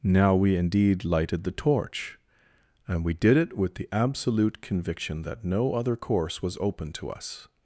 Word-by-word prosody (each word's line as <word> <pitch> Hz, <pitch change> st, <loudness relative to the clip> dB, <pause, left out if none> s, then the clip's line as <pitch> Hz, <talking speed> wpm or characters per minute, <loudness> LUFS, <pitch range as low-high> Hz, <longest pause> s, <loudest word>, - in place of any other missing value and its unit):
Now 95 Hz, 0 st, +6 dB
we 95 Hz, 0 st, +4 dB
indeed 95 Hz, +1 st, +2 dB
lighted 85 Hz, +1 st, 0 dB
the 90 Hz, -, -3 dB
torch, 145 Hz, -, -1 dB, 0.7 s
and 85 Hz, -2 st, -2 dB
we 85 Hz, -, 0 dB
did 110 Hz, -, +6 dB
it 165 Hz, +2 st, +2 dB
with 95 Hz, -4 st, -2 dB
the -, -, -8 dB
absolute 110 Hz, -1 st, +1 dB
conviction 85 Hz, -5 st, -4 dB
that 100 Hz, +6 st, -9 dB
no 110 Hz, +10 st, 0 dB
other 120 Hz, 0 st, 0 dB
course 80 Hz, -8 st, -2 dB
was 90 Hz, +1 st, -4 dB
open 90 Hz, -6 st, -4 dB
to -, -, -8 dB
us. -, -, -10 dB
95 Hz, 175 wpm, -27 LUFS, 85-110 Hz, 0.7 s, Now